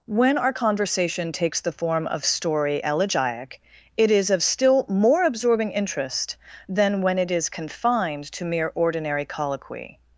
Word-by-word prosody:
When 250 +6 +3
our 260 +2 +1
conversation 195 -7 -1
takes 170 -1 -1
the 170 - -3
form 165 0 -2
of 145 - -4
story 150 -3 +1
elegiac, 135 - -2 0.4
it 220 -1 +5
is 200 -2 +3
of 190 -3 +2
still 265 +5 +4
more 225 - +4
absorbing 230 - +1
interest, 185 -10 -3 0.3
than 200 0 +1
when 185 0 +1
it 180 0 -1
is 170 -2 +1
confined 160 -3 -3
to 175 - -8
mere 165 -1 -2
ordinary 160 -4 -1
colloquy. 140 -3 -7
180 Hz, 145 wpm, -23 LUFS, 155-215 Hz, 0.4 s, it